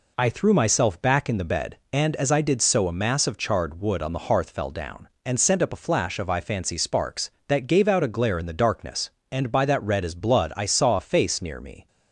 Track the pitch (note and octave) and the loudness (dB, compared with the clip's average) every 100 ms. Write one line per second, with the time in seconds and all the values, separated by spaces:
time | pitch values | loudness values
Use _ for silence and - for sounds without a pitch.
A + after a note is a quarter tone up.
0 | _ - B2 - G#3 F#3 A2 - A#2 - | _ 0 0 2 4 4 4 4 2 2
1 | B2+ C#3 - A2 E2 E2+ A#1+ - _ C3+ | 0 2 0 -4 -2 -2 -4 -10 _ -2
2 | D#3 - C3+ D3 D3+ B2+ - A#2 F2+ E2+ | 0 0 0 2 2 0 2 2 2 0
3 | G#2+ C#3 - G#2+ - G2 E2 E2 G#2 F2+ | -2 0 -2 -4 -2 0 0 -4 -2 -2
4 | D#2 E2+ - G#2+ D#2 - C#2 D2+ C#2 G1+ | -2 -6 0 0 0 -6 -6 -8 -10 -12
5 | - _ B2+ B2+ - F#3+ D#3+ - - D#3 | -20 _ -6 0 2 2 0 -4 -2 -2
6 | F2+ - F2+ F2 - G2+ F2 E2+ - A2 | -2 -4 -2 -2 -2 -4 -4 -4 -2 -2
7 | C#2 - - _ - C#3+ B2+ E3+ G#3 F#3+ | -2 -6 -12 _ -2 -2 2 4 4 2
8 | C#3 G#2 A#2+ F2 E2+ E2 A#2 F#2+ C2+ - | 0 0 0 0 -4 2 2 2 -6 -8
9 | - _ _ C3 B2+ C3+ C#3 C#3 G2+ G2+ | -8 _ _ -6 -2 0 2 0 0 0
10 | F2 E2+ A2 B2 D#2+ - G#2 - C3 G2 | -2 -4 2 2 2 -4 -2 2 2 2
11 | - F3 G2+ - E2+ C2 C#2 - _ _ | 2 0 2 -2 -6 -8 -12 -16 _ _
12 | _ | _